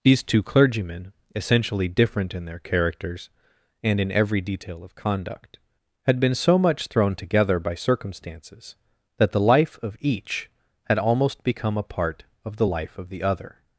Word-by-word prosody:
These 130 -1 +7
two 110 - +3
clergymen, 100 -8 +2 0.2
essentially 105 -3 +1
different 100 -1 +1
in 90 -2 -8
their 85 +1 -11
characters 85 0 -3 0.5
and 105 -2 +2
in 95 -1 -1
every 105 0 +2
detail 90 -3 -8
of 90 - -19
conduct, 100 -3 -6 0.5
had 130 -1 +3
been 130 -1 +3
so 175 +7 +5
much 175 -5 +2
thrown 100 -4 +2
together 100 -1 +2
by 85 0 -4
circumstances 90 - -5 0.4
that - - +4
the - - +1
life 125 +10 +5
of 110 -1 -7
each 135 -7 -3 0.4
had - - +2
almost 130 +5 +1
become 110 -4 -2
a 105 - -2
part 85 -5 -5 0.2
of 110 -1 -10
the 110 - +3
life 85 -5 -3
of 90 -1 -11
the 95 -2 -10
other. 95 -2 -3
100 Hz, 165 wpm, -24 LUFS, 90-115 Hz, 0.5 s, These